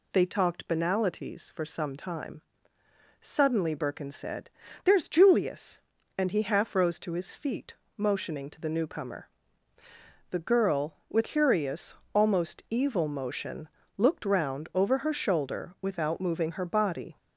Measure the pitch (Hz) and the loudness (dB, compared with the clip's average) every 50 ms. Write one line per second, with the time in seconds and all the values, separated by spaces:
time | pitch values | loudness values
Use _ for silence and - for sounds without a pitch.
0 | _ _ - 190 180 180 - 208 185 175 170 - - - 165 160 165 170 190 220 | _ _ 2 2 2 2 2 0 0 0 0 -4 -6 -4 -2 0 0 0 0 0
1 | 226 185 - - 147 123 98 - - - _ - 156 160 - - 156 143 135 143 | 0 -2 -2 -4 -10 -10 -8 -10 -14 -14 _ -8 -8 -6 -4 -4 -4 -4 -4 -8
2 | - 190 170 156 - - - 156 _ _ _ _ _ _ _ _ _ _ _ _ | -6 -6 -6 -6 -6 -8 -10 -14 _ _ _ _ _ _ _ _ _ _ _ _
3 | _ _ _ _ - - - - 285 277 247 208 175 165 156 143 151 143 143 - | _ _ _ _ -10 -4 2 2 2 4 4 2 0 0 0 0 -2 -4 -2 -4
4 | 147 139 139 - - 87 95 104 - - _ _ - - - - _ 359 403 370 | -10 -10 -8 -8 -8 -6 -6 -6 -8 -14 _ _ -20 -20 -20 -2 _ 4 4 4
5 | - - - 311 381 392 339 214 156 - - - - - - _ _ _ _ _ | 2 0 6 8 8 8 8 6 2 -2 -8 -8 -12 -14 -14 _ _ _ _ _
6 | _ _ _ - 190 185 180 214 214 - 220 202 208 - - 190 180 170 170 - | _ _ _ -2 -2 0 0 0 0 2 2 0 0 2 2 2 2 2 0 -4
7 | - 180 170 175 185 - - - - 285 226 143 - - - _ _ _ _ - | -6 -6 -6 -4 -6 -8 -12 -6 -4 -4 -4 -4 -8 -12 -20 _ _ _ _ -2
8 | 208 208 202 196 - - 156 139 139 147 - - 156 156 156 165 165 156 - 160 | 0 0 0 0 -2 -6 -6 -6 -8 -10 -10 -6 -4 -2 0 -2 -2 -2 -6 -8
9 | 131 123 - - - _ _ _ _ _ _ _ _ _ _ _ - - - - | -8 -8 -10 -12 -14 _ _ _ _ _ _ _ _ _ _ _ -20 -20 -20 -20
10 | - - - - _ _ - 175 165 - 233 240 226 185 147 139 143 160 _ _ | -20 -20 -20 -20 _ _ -6 -6 0 2 2 4 4 4 2 2 0 -4 _ _
11 | _ _ - 220 226 - - 302 302 277 220 170 143 135 135 127 - - - - | _ _ 0 0 0 2 0 2 4 4 4 2 0 -2 -4 -6 -8 -14 -16 -18
12 | _ _ _ 208 214 220 202 180 170 - - - _ _ 226 240 269 277 226 190 | _ _ _ 2 4 4 4 2 0 -2 -6 -12 _ _ -2 0 0 0 0 0
13 | 160 151 147 143 131 123 117 - - 127 127 131 156 - _ _ _ _ _ - | 0 0 -2 -4 -4 -4 -6 -6 -8 -8 -8 -10 -12 -12 _ _ _ _ _ 4
14 | 208 294 339 - - 202 202 185 156 139 135 139 156 - - 185 196 202 254 262 | 4 4 4 2 0 2 2 2 2 0 -2 -4 -8 -2 0 0 2 2 2 0
15 | - 311 294 - - - 185 160 143 - 117 98 - 170 - _ - 196 196 - | 0 -2 -2 0 0 2 2 2 2 0 -4 -6 -6 -8 -10 _ -6 -4 -2 -2
16 | 165 - - - 185 180 165 160 165 165 160 - 180 175 - 214 214 196 165 139 | -2 -2 -2 0 -2 -2 0 0 -2 -2 -2 -4 -4 0 0 0 0 0 -2 -4
17 | 113 - - _ _ _ _ | -8 -10 -12 _ _ _ _